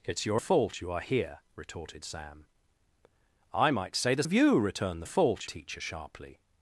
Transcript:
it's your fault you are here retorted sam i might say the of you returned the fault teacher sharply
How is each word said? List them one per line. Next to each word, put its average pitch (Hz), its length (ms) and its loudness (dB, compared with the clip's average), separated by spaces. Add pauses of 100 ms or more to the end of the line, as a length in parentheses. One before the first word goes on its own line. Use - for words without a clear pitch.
it's - 220 -6
your 107 160 2
fault 120 440 2
you 87 100 -6
are 85 100 -2
here 80 380 -2 (160)
retorted 82 500 -12
sam 76 420 -12 (1080)
i 143 180 4
might 95 240 -2
say 127 200 2
the 139 80 0
of 156 100 0
you 247 260 6
returned 92 440 0
the 82 40 -10
fault 123 440 0
teacher - 360 -12
sharply 71 600 -12 (220)